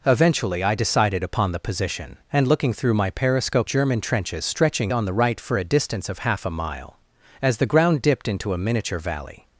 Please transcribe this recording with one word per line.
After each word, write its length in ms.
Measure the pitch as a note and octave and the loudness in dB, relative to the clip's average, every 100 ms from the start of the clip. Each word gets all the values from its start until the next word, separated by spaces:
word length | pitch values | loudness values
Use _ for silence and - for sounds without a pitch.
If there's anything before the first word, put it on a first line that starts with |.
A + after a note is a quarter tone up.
Eventually 580 | C#3 A#2+ E3 - G#2 F2+ | 4 6 4 4 -2 0
I 100 | G2 | 0
decided 500 | G#2+ A2 B2 G#2+ F#2+ | 0 2 2 2 0
upon 280 | F2 - F#2+ | -2 0 0
the 80 | E2+ | 0
position, 580 | - F#2 F#2 - - - _ | -4 -4 -4 -4 -12 -16 _
and 140 | C#3+ C3 | 0 2
looking 260 | D3+ C3+ | 2 0
through 220 | A2 B2+ | 0 0
my 160 | G#2+ F#2+ | 2 0
periscope 580 | - C3 C3 - B2+ | 0 0 0 0 0
German 360 | G#2+ C3 C#3+ A#2+ | 0 0 0 0
trenches 460 | - A2+ F2+ D#2+ | -2 -4 -2 -6
stretching 480 | - - D#3 - G#2 | -6 0 0 0 -2
on 160 | A#2+ G2 | -2 0
the 60 | |
right 260 | F#2+ A#2+ A#2 | 2 0 0
for 160 | - A2+ | -4 -4
a 80 | |
distance 460 | F2 D3 - G#2 - | 0 0 0 -6 -6
of 80 | F#2 | -4
half 260 | B2 G2+ | -2 -2
a 60 | F#2 | -2
mile, 480 | E2 D#2+ C#2 - _ _ _ _ - | -4 -4 -6 -12 _ _ _ _ -2
as 180 | C3+ A#2 | -2 0
the 80 | A#2 | 2
ground 360 | D#3 E3+ D3+ | 4 4 2
dipped 240 | D3 C3 - | 2 0 -2
into 260 | G2 G#2+ | -4 -2
a 60 | F2 | -2
miniature 400 | G2 A#2+ - F2 | 0 -2 -2 -4
valley. 480 | E2+ D2 C2+ - _ | -4 -6 -8 -16 _